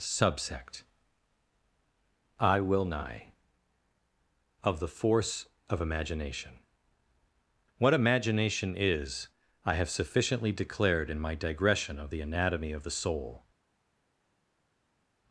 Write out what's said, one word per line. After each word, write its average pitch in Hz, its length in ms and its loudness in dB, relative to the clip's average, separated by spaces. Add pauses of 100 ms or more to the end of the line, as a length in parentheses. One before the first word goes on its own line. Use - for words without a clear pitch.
SUBSECT. - 800 -2 (1600)
I 98 200 6
will 98 260 2
nigh., 65 480 -6 (1300)
Of 90 160 2
the 87 80 -2
Force - 580 2 (240)
of 92 120 -2
Imagination. 78 800 -4 (1200)
What 131 140 6
imagination 110 840 2
is, 80 500 0 (380)
I 87 100 2
have 85 140 0
sufficiently 113 640 -2
declared 87 580 0
in 76 80 -4
my 80 160 -4
digression 82 640 0
of 73 120 -10
the 78 120 -6
anatomy 80 520 -2
of 76 120 -8
the 80 80 -8
soul. 67 540 -6 (1900)